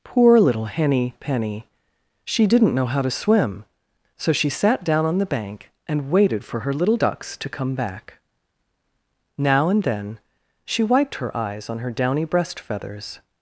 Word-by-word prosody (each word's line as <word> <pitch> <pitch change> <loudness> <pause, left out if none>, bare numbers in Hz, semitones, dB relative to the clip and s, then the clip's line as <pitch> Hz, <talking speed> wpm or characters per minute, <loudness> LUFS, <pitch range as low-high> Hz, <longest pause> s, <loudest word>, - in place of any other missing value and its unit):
Poor 235 -2 +7
little 120 - +3
Henny 130 -1 0
Penny. 110 -6 -4 0.6
She 220 - +2
didn't 230 - +4
know 130 -1 +1
how 135 +2 -1
to 130 - -1
swim, 120 - +1 0.5
so 160 - 0
she 145 0 +1
sat 205 - +1
down 155 0 +2
on 165 +4 0
the 200 - 0
bank 105 - -7 0.2
and 150 -2 -3
waited 190 - +3
for 115 - -7
her 140 0 -2
little 190 +10 +2
ducks 235 - -2
to 135 - -7
come 130 -1 -4
back. 120 -8 -7 1.2
Now 140 +3 +3
and 210 +2 +2
then 105 - -4 0.5
she 230 - 0
wiped 260 +5 +2
her 120 -4 -6
eyes 105 -2 -6
on 115 0 -5
her 125 +1 -5
downy 130 +6 -1
breast 175 +1 -2
feathers. 105 0 -9
140 Hz, 170 wpm, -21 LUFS, 115-180 Hz, 1.2 s, Poor